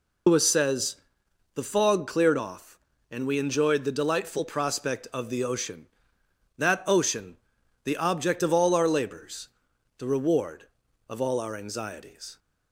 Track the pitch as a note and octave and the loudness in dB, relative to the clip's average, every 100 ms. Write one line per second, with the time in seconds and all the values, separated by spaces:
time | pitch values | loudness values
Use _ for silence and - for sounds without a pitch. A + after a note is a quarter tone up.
0 | _ _ F3 E3 - D#3 C#3+ C3 - - | _ _ 4 4 4 2 0 0 -4 -8
1 | _ _ _ _ _ - C3+ G#3 G#3+ G3 | _ _ _ _ _ -10 -2 2 2 2
2 | C#3+ D#3+ E3 C#3+ G#2 F2+ - - _ _ | 0 4 4 4 -4 -12 -20 -20 _ _
3 | _ A#2+ C3 C#3+ C#3 C3+ D3+ D3 C3+ C3+ | _ -6 -2 -2 0 2 4 2 0 -2
4 | D3 E3 - - - D3 C#3+ - C#3 B2+ | 0 0 -2 -6 -4 -2 -2 -2 -4 -6
5 | - C3+ A#2 B2 B2 B2 - F2 D2+ _ | -6 -8 -4 -4 -2 -4 -6 -10 -18 _
6 | _ _ _ _ _ - D#3+ F#3 - G3 | _ _ _ _ _ -2 0 2 4 2
7 | D3+ A#2 F#2+ F2 _ _ _ _ C#3 C#3+ | 2 -4 -10 -20 _ _ _ _ -6 -2
8 | E3+ F3 E3 E3+ E3+ E3+ F3 F3 E3 D#3 | -2 0 -2 0 2 4 4 4 4 2
9 | A2 - - - - _ _ _ _ _ | -2 -8 -16 -16 -16 _ _ _ _ _
10 | B2+ C3+ C#3+ D#3 F#2 D2+ - _ _ _ | -2 0 2 2 0 -12 -20 _ _ _
11 | - A2+ C3 B2 A2 G#2+ G#2 A2 G#2+ E2 | -16 -4 -2 -2 -4 -8 -8 -8 -8 -12
12 | C#2 - - - _ _ _ | -18 -18 -18 -18 _ _ _